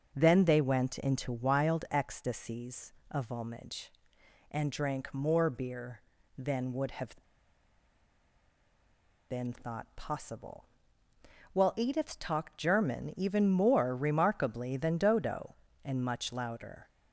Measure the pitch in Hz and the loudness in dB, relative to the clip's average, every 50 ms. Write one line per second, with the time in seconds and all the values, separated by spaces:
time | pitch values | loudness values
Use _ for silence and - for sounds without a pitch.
0 | _ _ - 135 147 160 175 190 190 160 151 156 139 127 131 127 127 127 - - | _ _ 0 4 6 8 8 8 8 8 6 6 6 4 2 2 2 0 -2 -2
1 | - 135 135 - - - 120 117 120 131 139 143 147 160 165 160 - - - 143 | 0 0 0 0 0 -4 -6 -2 2 2 4 4 4 2 2 0 -2 0 0 0
2 | 135 - - - - 127 117 - - - 113 120 120 123 123 - - - - - | 0 -2 -10 -6 -4 -4 -6 -4 -8 -8 -8 -8 -8 -10 -12 -14 -16 -18 -20 -20
3 | _ - - 143 123 110 123 120 117 117 117 - - - - - - - _ _ | _ -6 -6 -6 -4 -4 -6 -6 -6 -8 -8 -12 -12 -12 -12 -12 -14 -16 _ _
4 | _ _ _ _ - - _ _ _ _ - 147 151 147 - - 147 139 135 131 | _ _ _ _ -20 -20 _ _ _ _ -4 -2 -2 -2 -2 -2 -2 -2 -2 -4
5 | 131 - - 135 139 151 160 170 165 156 123 - 127 127 123 123 120 123 120 - | -6 -6 -6 -2 0 2 2 2 2 0 0 -4 -6 -6 -6 -10 -10 -12 -14 -16
6 | _ _ _ _ _ _ _ - 127 143 139 127 127 127 123 131 135 127 - - | _ _ _ _ _ _ _ -8 -4 -4 -2 -2 -2 -4 -4 -4 -6 -6 -6 -10
7 | 127 - - - _ _ _ _ _ _ _ _ _ _ _ _ _ _ _ _ | -10 -10 -12 -20 _ _ _ _ _ _ _ _ _ _ _ _ _ _ _ _
8 | _ _ _ _ _ _ _ _ _ _ _ _ _ _ _ _ _ _ _ _ | _ _ _ _ _ _ _ _ _ _ _ _ _ _ _ _ _ _ _ _
9 | _ _ _ _ _ _ 127 123 123 123 120 - - 120 117 113 - _ _ - | _ _ _ _ _ _ -6 -4 -4 -4 -6 -8 -10 -8 -8 -8 -10 _ _ -14
10 | - - 151 139 - - 117 - - - 50 - - _ _ _ _ _ _ _ | -6 -6 -6 -6 -6 -12 -12 -12 -12 -16 -16 -16 -20 _ _ _ _ _ _ _
11 | _ _ _ _ - - - - - - - 190 190 180 - 208 233 254 277 311 | _ _ _ _ -20 -20 -20 -20 -20 -2 2 4 4 4 4 0 -2 0 0 -2
12 | 202 - - - - - 160 151 165 - _ - - 160 185 214 208 139 120 123 | -4 -4 -8 -12 -4 -2 -2 -2 -2 -6 _ -2 2 2 4 4 4 2 -2 -2
13 | 127 147 - - 185 196 185 208 208 196 190 180 196 233 269 190 123 127 127 123 | -6 -8 -6 -4 -4 0 2 4 4 4 4 6 6 6 4 4 2 2 0 0
14 | 139 151 151 156 170 202 214 - 147 120 110 120 123 127 131 131 147 160 165 165 | 0 0 2 4 4 2 2 0 -4 -4 -2 -6 -6 -4 -4 -2 0 0 0 2
15 | 196 208 226 220 143 113 98 - - - - _ _ _ _ _ - 143 131 127 | 4 4 2 2 0 -2 -4 -6 -10 -14 -16 _ _ _ _ _ -6 -4 -4 -2
16 | 123 123 120 - - - 120 123 123 117 117 117 - - - 85 - _ _ _ | -2 -2 -4 -4 -6 -8 -6 -6 -6 -6 -6 -10 -12 -14 -16 -16 -20 _ _ _
17 | _ _ | _ _